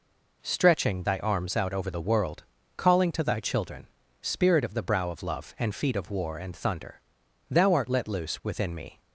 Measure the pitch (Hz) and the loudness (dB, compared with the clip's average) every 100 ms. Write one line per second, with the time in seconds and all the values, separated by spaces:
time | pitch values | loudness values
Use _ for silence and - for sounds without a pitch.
0 | _ _ _ _ - - 180 160 117 92 | _ _ _ _ -8 4 6 6 0 0
1 | 90 95 110 95 90 117 95 95 90 85 | -2 0 0 0 0 -2 0 -2 -2 -4
2 | 85 110 85 76 - _ _ - 185 180 | 0 0 0 -6 -16 _ _ 2 4 6
3 | 180 165 139 107 - 120 - 65 - _ | 4 0 -2 -2 0 -2 -2 -10 -14 _
4 | _ _ - - 185 165 113 110 90 101 | _ _ -8 2 4 4 2 -4 0 0
5 | 90 85 90 73 - - 113 - 143 104 | 0 -4 -4 -4 -8 -4 -4 -2 -2 -2
6 | 85 98 82 80 95 - 110 90 - - | -2 -4 -2 -4 -8 -4 -2 -2 -8 -16
7 | _ _ _ _ _ 135 196 160 120 127 | _ _ _ _ _ 2 4 2 2 -2
8 | 110 98 80 - 107 - 92 85 64 - | 0 -4 -4 -6 -6 -2 -4 -4 -10 -16
9 | _ | _